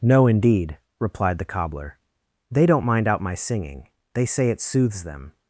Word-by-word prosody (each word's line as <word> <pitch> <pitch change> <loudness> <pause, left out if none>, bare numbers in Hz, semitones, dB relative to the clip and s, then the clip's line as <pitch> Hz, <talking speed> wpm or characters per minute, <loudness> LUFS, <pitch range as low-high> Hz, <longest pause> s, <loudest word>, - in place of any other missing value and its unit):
"No, 130 +2 +6
indeed," 105 -9 +2 0.2
replied 90 -2 -2
the - - -7
cobbler, 75 -5 -7 0.5
"they 150 +4 +4
don't 170 -7 +4
mind 115 -2 +1
out 105 -2 +1
my 90 -2 -5
singing. 80 - -6 0.3
They 125 +1 0
say 125 0 0
it 110 - -4
soothes 115 -9 -1
them." 75 -2 -15
105 Hz, 175 wpm, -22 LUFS, 85-120 Hz, 0.5 s, No